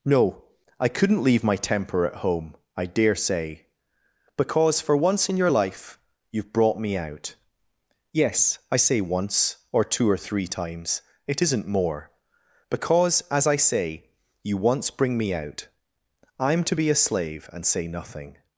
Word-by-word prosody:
"No; 455 - +2 0.3
I - - +2
COULDN'T 205 0 +2
leave 125 -3 +3
my 105 -2 +2
temper 95 -3 -1
at - - -12
home. 80 -3 -3 0.2
I 90 0 -4
dare 110 +4 +2
say! 80 -3 -3 0.7
Because 160 0 +2
for 150 -2 +2
once 185 +6 +2
in 190 - -1
your 180 -1 +3
life 95 -2 -2 0.3
you've 105 -1 -7
brought 110 -1 +2
me 105 -3 -3
out 75 -4 -9 0.8
yes, - - +3
I - - +2
say - - +5
once, 90 +2 +1 0.2
or - - +3
two 115 -4 +1
or 100 - +3
three 100 -1 -5
times, 85 -2 -4 0.3
it 140 +4 -3
isn't 130 - +1
more; 90 -7 -3 0.6
because, 175 +1 +3
as 145 +1 +2
I 145 -1 +3
say, 80 - +1 0.3
you 105 -1 -3
once 120 +7 +1
bring 125 -3 -1
me 105 -5 -2
out, 75 -4 -8 0.7
I'm 155 +6 +1
to 185 - 0
be 160 -2 0
a 150 - +3
slave 80 - +1
and - - -5
say 85 - +2
nothing. 75 -4 -12
105 Hz, 160 wpm, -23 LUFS, 85-145 Hz, 0.8 s, say